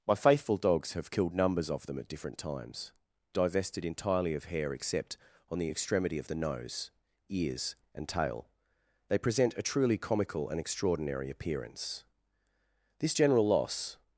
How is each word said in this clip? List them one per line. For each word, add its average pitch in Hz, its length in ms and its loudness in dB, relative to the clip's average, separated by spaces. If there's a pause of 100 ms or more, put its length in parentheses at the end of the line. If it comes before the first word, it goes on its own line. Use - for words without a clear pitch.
My 104 80 6
faithful 143 420 4
dogs 87 360 4
have 82 180 -8
killed 87 240 0
numbers 92 340 2
of 71 160 -4
them 67 140 -6
at - 80 -10
different 73 300 -8
times, 64 540 -8 (420)
divested 90 520 0
entirely 90 480 0
of 73 120 -6
hair 78 280 -4
except - 420 -4 (340)
on 87 100 -4
the 82 100 0
extremity 87 480 0
of 67 120 -8
the 80 100 -6
nose, 69 540 -6 (380)
ears, 80 460 -2 (200)
and 73 140 -10
tail. 65 420 -2 (580)
They 101 100 2
present 117 380 2
a - 60 -6
truly 123 340 2
comical 98 540 -2
and 80 100 -2
extraordinary 73 680 -2
appearance. 67 760 -8 (960)
This 156 140 0
general 127 360 6
loss - 500 0 (200)